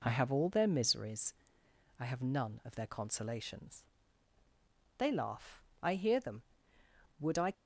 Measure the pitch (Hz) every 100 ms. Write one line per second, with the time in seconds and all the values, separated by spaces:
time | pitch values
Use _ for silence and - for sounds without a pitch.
0 | 120 117 131 135 170 214 214 151 113 -
1 | 107 110 - - - _ _ _ _ -
2 | 123 127 127 139 113 110 117 117 110 -
3 | 107 - 110 117 - 101 - - - _
4 | _ _ _ _ _ _ _ _ _ -
5 | 302 185 110 107 - - - - 170 190
6 | 214 254 240 107 - - _ - - -
7 | - _ 151 160 180 -